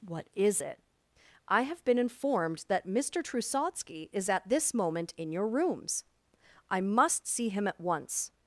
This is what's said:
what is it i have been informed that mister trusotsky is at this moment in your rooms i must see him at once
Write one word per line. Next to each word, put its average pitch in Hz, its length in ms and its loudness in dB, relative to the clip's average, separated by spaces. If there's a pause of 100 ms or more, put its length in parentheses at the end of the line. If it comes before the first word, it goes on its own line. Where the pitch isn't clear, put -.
what 165 320 -10
is 196 300 2
it 139 180 -8 (640)
i 208 160 4
have 302 220 -6
been 247 140 6
informed 233 680 0
that - 180 0
mister 240 360 -2
trusotsky 269 920 -4
is 190 160 -2
at 190 180 0
this 262 240 2
moment 170 460 0
in 160 140 -4
your 185 160 0
rooms 240 560 -2 (680)
i 190 120 0
must 226 440 2
see 233 240 -2
him 202 180 0
at - 140 -4
once - 480 -2 (180)